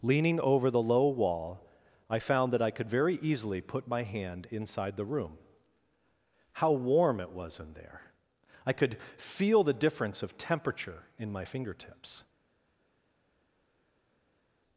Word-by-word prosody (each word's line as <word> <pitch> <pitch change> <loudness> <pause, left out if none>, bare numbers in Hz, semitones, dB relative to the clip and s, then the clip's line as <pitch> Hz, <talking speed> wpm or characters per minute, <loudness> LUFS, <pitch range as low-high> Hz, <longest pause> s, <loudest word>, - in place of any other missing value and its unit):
Leaning 155 +7 +3
over 135 -2 +4
the 120 -1 +4
low 120 +4 +5
wall 90 -8 -2 0.4
I 110 0 0
found 130 +1 +2
that 120 -1 +2
I 110 -1 +2
could 110 +1 -7
very 145 +10 +2
easily 110 -12 -2
put 130 +7 -7
my 120 0 -2
hand 95 -5 -8
inside 100 -3 -5
the 105 - -4
room. 110 - -5 1.2
How 160 -1 +3
warm 130 - +3
it 90 - -10
was 90 -3 -11
in 80 -1 -15
there! - - -20 0.5
I - - +2
could - - 0 0.2
feel 205 +2 +3
the 145 - +3
difference 120 -10 -1
of - - -9
temperature - - -4
in 110 -3 -8
my 95 -1 -6
fingertips. 105 -1 -10
120 Hz, 140 wpm, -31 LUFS, 100-135 Hz, 1.2 s, low